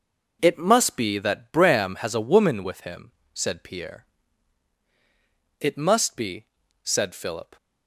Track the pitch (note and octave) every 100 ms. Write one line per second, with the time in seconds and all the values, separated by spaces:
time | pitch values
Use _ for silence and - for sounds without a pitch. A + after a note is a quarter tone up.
0 | _ _ _ _ E3+ E3+ F3 A#3+ - -
1 | G#2+ G2+ G2+ F#2+ - D3+ F3+ B2 F#2+ F#2
2 | A2+ A2+ A2+ G3+ G3 G#2+ F#2 - F2+ F2
3 | - _ _ - A2 F2 - F#2 D#2+ G2+
4 | _ _ _ _ _ _ _ _ _ _
5 | _ _ _ _ _ _ D3 C#3+ D#3+ A3+
6 | - - G#2+ F2+ _ _ _ _ - -
7 | G2+ - G2 E2 - - _ _